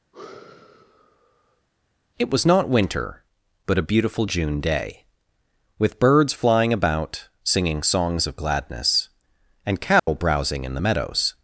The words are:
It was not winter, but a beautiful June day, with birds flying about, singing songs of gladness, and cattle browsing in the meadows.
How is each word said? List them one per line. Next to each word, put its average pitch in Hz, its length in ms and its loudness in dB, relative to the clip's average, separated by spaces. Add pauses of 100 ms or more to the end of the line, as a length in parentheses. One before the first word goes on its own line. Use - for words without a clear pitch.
(2250)
It - 140 -2
was 131 140 0
not 180 240 4
winter, 90 540 0 (440)
but 95 100 2
a 90 60 2
beautiful 107 420 0
June 80 380 -2
day, - 440 -4 (720)
with 107 200 0
birds 143 360 4
flying 113 360 2
about, 80 580 -2 (140)
singing 80 400 -2
songs 85 440 0
of 71 100 -8
gladness, - 720 -4 (560)
and 101 160 -2
cattle 120 340 2
browsing 73 500 -2
in 65 100 -6
the 73 80 -4
meadows. 87 540 -2 (100)